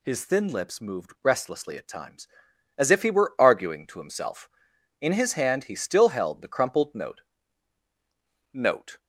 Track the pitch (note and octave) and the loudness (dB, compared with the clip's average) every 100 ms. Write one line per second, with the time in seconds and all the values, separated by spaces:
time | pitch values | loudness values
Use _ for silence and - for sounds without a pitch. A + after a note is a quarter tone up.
0 | - A#2+ - F#3+ G3+ A2 F2 - G#2 F#2+ | -6 -6 0 0 0 -4 -6 -10 -10 -10
1 | - - C3 B2+ - E2 - C#2+ - F2+ | -12 -2 0 0 -4 -12 -12 -14 -14 -16
2 | C2+ - - _ _ _ _ - C#3 F#3+ | -16 -20 -20 _ _ _ _ -4 2 4
3 | A3+ G3 G3+ - C3 G#2 F2+ D2+ D#2 F2 | 4 2 0 6 6 6 0 -8 -12 -16
4 | D2+ - - - - _ _ _ _ _ | -14 -10 -10 -10 -20 _ _ _ _ _
5 | D3+ G3 B3 - C3 C3 - G2 - F#3 | -2 0 -2 0 -2 -2 -6 -12 0 4
6 | A3+ C3 E2+ D2+ - - C3 D3+ D3 A2 | 4 4 -4 -4 -10 -2 0 0 -2 -4
7 | D2 - _ _ _ _ _ _ _ _ | -10 -12 _ _ _ _ _ _ _ _
8 | _ _ _ _ _ C3+ A#2 - - - | _ _ _ _ _ -2 -2 -2 -10 -20